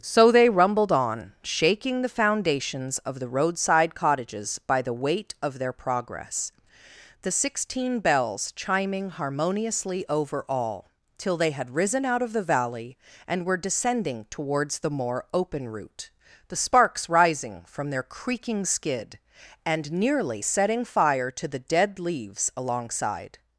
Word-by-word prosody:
So 230 0 +8
they 240 0 +9
rumbled 210 0 +4
on, 115 - 0
shaking 255 +10 +2
the 255 - -1
foundations 155 - 0
of 130 0 -8
the 130 - -6
roadside 160 +4 +3
cottages 120 - -1
by 130 -2 +2
the 125 -2 -5
weight 155 - -2
of 140 -2 -4
their 130 -1 -3
progress, 125 -2 -4 0.7
the 190 - -4
sixteen 255 +4 0
bells 140 - +1
chiming 195 0 -2
harmoniously 180 +6 -2
over 150 -1 -2
all, 115 -8 -3 0.3
till 180 -3 -1
they 165 -2 +2
had 130 -2 -8
risen 205 +11 +1
out 245 -1 +1
of 235 -3 -5
the 225 - 0
valley 125 - -1 0.3
and 175 +1 -3
were 185 0 +1
descending 195 - -1
towards 145 -1 -2
the 160 - -2
more 125 -4 -4
open 155 -9 -3
route, 110 - -12 0.4
the - - -11
sparks 245 -5 +4
rising 155 - +3
from 145 0 -7
their 130 -1 -2
creaking 225 - -5
skid - - -2 0.5
and 160 -2 -1
nearly 205 - 0
setting 215 - +1
fire 135 - +2
to 135 +5 -7
the 140 -4 -7
dead 180 +9 +1
leaves 135 - -2
alongside. 120 -2 -4
160 Hz, 140 wpm, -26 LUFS, 130-200 Hz, 0.7 s, they